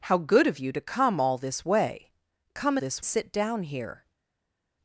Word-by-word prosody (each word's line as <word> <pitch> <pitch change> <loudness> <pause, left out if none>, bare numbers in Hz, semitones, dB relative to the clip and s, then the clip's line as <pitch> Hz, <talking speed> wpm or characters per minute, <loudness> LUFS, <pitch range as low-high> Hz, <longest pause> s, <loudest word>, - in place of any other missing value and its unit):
How 185 - +3
good 165 -5 +5
of - - -2
you 130 0 -4
to 150 - -5
come 245 - +1
all 130 0 +2
this 130 0 -5
way! 205 +6 0 0.4
Come 285 -1 0
this 130 - -3
sit 225 - -2
down 210 0 -2
here." 130 -7 -9
170 Hz, 175 wpm, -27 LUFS, 130-220 Hz, 0.4 s, good